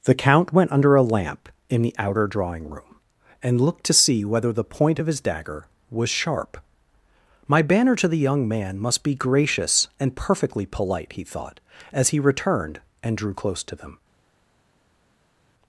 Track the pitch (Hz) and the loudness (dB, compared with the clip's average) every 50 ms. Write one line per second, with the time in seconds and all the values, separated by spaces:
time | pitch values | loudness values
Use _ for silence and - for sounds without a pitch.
0 | - - 127 - - 139 139 160 180 - 147 185 180 - 143 139 143 143 139 139 | 4 2 2 4 4 4 4 4 4 4 4 2 2 4 2 2 4 6 6 6
1 | 131 113 113 104 87 78 - _ _ - _ _ _ _ 131 117 117 120 - - | 4 4 0 0 -2 -4 -8 _ _ -20 _ _ _ _ -2 0 0 -2 -2 -4
2 | 101 101 101 110 107 101 101 104 92 87 87 82 80 73 73 69 - _ _ _ | -4 -2 0 0 -2 0 -2 -4 -4 -4 -6 -8 -10 -12 -14 -16 -18 _ _ _
3 | _ _ _ _ _ _ _ _ - 127 123 120 127 160 175 _ - - - - | _ _ _ _ _ _ _ _ -2 0 2 2 2 0 0 _ -2 2 2 4
4 | - - 131 110 101 101 110 117 110 120 110 117 107 _ - - 147 156 160 165 | 4 4 2 0 0 0 -2 0 0 0 -2 -2 -6 _ 0 0 2 2 2 0
5 | 165 160 156 135 _ - 82 80 78 - 76 76 - _ _ _ _ _ 113 110 | -2 -4 -4 -2 _ -4 -4 -4 -10 -10 -12 -12 -14 _ _ _ _ _ -4 -4
6 | 117 117 - - - 165 143 - - _ - - _ _ _ _ _ _ _ _ | -2 -2 -2 -4 -4 -4 -4 -4 -6 _ -14 -20 _ _ _ _ _ _ _ _
7 | _ _ _ _ _ _ _ _ _ - 139 160 156 143 180 214 247 262 240 - | _ _ _ _ _ _ _ _ _ 2 2 2 4 4 2 4 4 2 2 2
8 | - 175 165 160 139 131 139 143 127 107 110 113 101 95 95 98 107 123 - - | 0 0 2 2 2 2 2 0 0 0 -2 -2 -4 -4 -6 -4 -2 -2 -4 -2
9 | _ 147 139 123 - 127 131 143 151 143 - - 87 - - - - - _ _ | _ -4 -4 -2 0 2 2 2 2 2 -2 -4 -2 0 0 0 0 -2 _ _
10 | 139 131 - - - - 196 - - 110 - 110 98 - - - 101 92 98 82 | -4 -4 -2 -4 -2 -2 0 0 0 -4 -2 -6 -8 -6 -4 -4 -2 -2 -2 -4
11 | 82 _ - - 85 - - 80 62 64 - - _ _ _ - - - - 139 | -6 _ -12 -14 -14 -10 -10 -10 -10 -10 -14 -20 _ _ _ -20 -20 -6 -2 0
12 | 131 - - 147 139 139 139 - - 196 175 113 78 78 78 - _ _ _ _ | 0 0 0 4 2 2 2 2 -2 -2 -2 -2 -4 -6 -12 -16 _ _ _ _
13 | - 113 110 101 107 104 95 - - 104 90 - - - 87 - - 73 - _ | -6 -6 -4 -4 -4 -6 -6 -4 -4 -4 -4 -6 -10 -12 -14 -16 -16 -20 -20 _
14 | _ _ _ _ _ _ _ _ _ _ _ _ _ _ _ _ _ _ _ _ | _ _ _ _ _ _ _ _ _ _ _ _ _ _ _ _ _ _ _ _
15 | _ _ _ _ _ _ _ _ _ _ _ _ _ | _ _ _ _ _ _ _ _ _ _ _ _ _